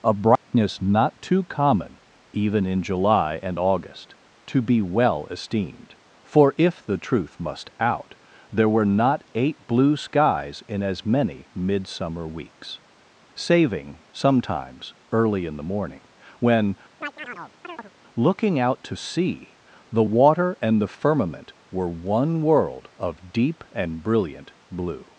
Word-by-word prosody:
A 110 - +4
brightness 110 0 +2
not 105 +5 +2
too 185 +1 +1
common, 145 -5 0 0.3
even 105 -1 +1
in 95 0 -1
July 90 -3 +2
and 90 -2 -5
August, 90 -1 -2 0.3
to 135 - +1
be 120 0 +3
well 95 -5 +1
esteemed: - - -6 0.3
for, 145 -2 +6
if 170 +2 +2
the 100 - -2
Truth 85 - -3
must - - -8
out, - - -1 0.3
there 110 -1 +3
were 110 -1 +3
not 115 +9 +2
eight 135 +7 -1
blue 135 +5 +4
skies 70 - 0
in 100 -1 -3
as 95 -2 -4
many - - -1
midsummer 90 -3 -4
weeks, 80 -2 -13 0.6
saving, 155 - +1
sometimes, 120 - -1 0.2
early 110 -5 +2
in 75 -2 -8
the 75 +4 -9
morning; 100 0 -6 0.3
when, 110 -5 +3 1.4
looking 175 - +2
out 125 +1 +1
to - - -9
sea, - - -4 0.3
the 110 0 +3
water 150 - +5
and 110 -1 +3
the 105 - -1
firmament 140 - -1 0.2
were 95 -1 -3
one 110 - -1
world 150 - +2
of 90 +1 -7
deep 130 - -1
and 80 -2 -5
brilliant 110 -11 -2 0.2
blue. 90 -1 -8
105 Hz, 130 wpm, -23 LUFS, 90-130 Hz, 1.4 s, for